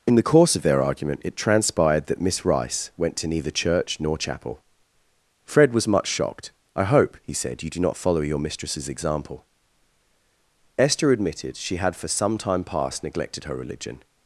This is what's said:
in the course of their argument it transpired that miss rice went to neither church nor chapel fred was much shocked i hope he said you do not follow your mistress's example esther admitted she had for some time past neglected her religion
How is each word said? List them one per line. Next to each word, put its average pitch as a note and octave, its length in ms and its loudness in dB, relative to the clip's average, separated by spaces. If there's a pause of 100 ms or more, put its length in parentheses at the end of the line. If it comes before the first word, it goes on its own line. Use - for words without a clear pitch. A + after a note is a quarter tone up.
in A#2+ 80 6
the A2+ 80 8
course D#3+ 340 6
of F2+ 80 -2
their C#2 180 4
argument C#2 440 -2
it D2+ 100 -6
transpired E2 720 2
that - 140 -2
miss F2+ 240 -2
rice C2 520 -2
went E2 200 -2
to E2+ 100 -6
neither D#2+ 240 -2
church - 480 -2
nor D#2 180 -2
chapel C2 460 -8 (840)
fred C#3+ 280 4
was A2 160 0
much G2 180 2
shocked - 460 -6 (200)
i G2 120 -2
hope A2+ 380 2
he - 100 -10
said B1+ 300 -6
you D#2+ 80 -6
do E2+ 80 -8
not F2+ 180 0
follow F2 240 0
your D2 180 -2
mistress's D2+ 500 -6
example D2 580 -6 (1300)
esther C#3 340 4
admitted F2+ 460 -2
she - 200 -6
had F2+ 180 0
for - 140 -10
some G#2+ 280 0
time F#2 260 -2
past C#2+ 400 -4
neglected D2+ 420 -8
her C#2 100 -6
religion B1+ 480 -10 (220)